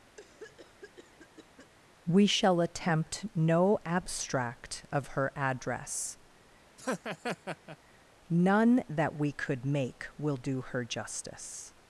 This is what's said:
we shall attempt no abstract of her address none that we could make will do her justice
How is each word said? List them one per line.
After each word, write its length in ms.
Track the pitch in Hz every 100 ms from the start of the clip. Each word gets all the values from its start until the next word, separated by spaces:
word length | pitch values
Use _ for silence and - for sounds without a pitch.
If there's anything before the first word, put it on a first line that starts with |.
| - - - - 440 - - - - - - - - - - - - - - - 170
we 180 | 180
shall 360 | 208 - 202 175
attempt 640 | 170 - - 160 165 - 196
no 440 | - 160 165 190 214
abstract 1000 | - 175 - - - 135 120 120 - - -
of 140 | 147 131
her 240 | - 135
address 800 | - 135 127 - 120 - - - - - - - - - - - 214 226 175 247 - - - - 151 - - - - -
none 540 | 170 185 202 233 247 -
that 280 | 151 147 151
we 160 | 147
could 340 | - - 131 135
make 400 | 143 123 - - -
will 180 | 147 135
do 260 | 139 131
her 220 | 123 131 120
justice 880 | 117 104 - - - - - - -